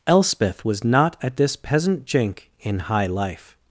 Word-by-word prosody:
Elspeth 170 - +3
was 110 0 -2
not 140 +8 +4
at 130 0 -5
this 140 -1 +2
peasant 160 +5 -1
jink 120 -8 -2
in 100 -2 -4
high 105 0 -1
life. 95 -2 -6
120 Hz, 160 wpm, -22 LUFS, 100-150 Hz, -, not